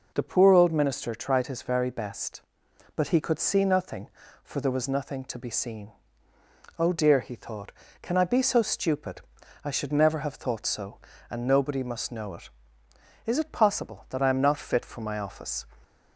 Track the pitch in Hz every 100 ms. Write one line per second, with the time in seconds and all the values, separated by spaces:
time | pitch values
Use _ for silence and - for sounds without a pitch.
0 | _ - - - 196 185 175 160 143 -
1 | - 110 - 131 123 127 - 127 127 123
2 | 104 - - - _ _ _ _ - -
3 | 151 165 - 151 - 196 196 185 - 101
4 | 107 _ - - _ 143 131 127 127 135
5 | - 135 131 123 123 - 123 110 104 _
6 | _ _ _ _ _ _ - - 170 170
7 | 151 139 - 123 - 107 101 - - -
8 | - 180 180 254 254 240 220 - 170 147
9 | 104 - - _ - - 147 - 139 147
10 | 156 156 143 - 135 113 - - 101 -
11 | - - - 120 123 135 139 135 123 117
12 | - 117 104 85 - _ _ _ _ _
13 | - _ - 262 311 - 208 - - 95
14 | - 127 135 131 139 147 - 123 - -
15 | 107 107 101 - - - - - _ _
16 | _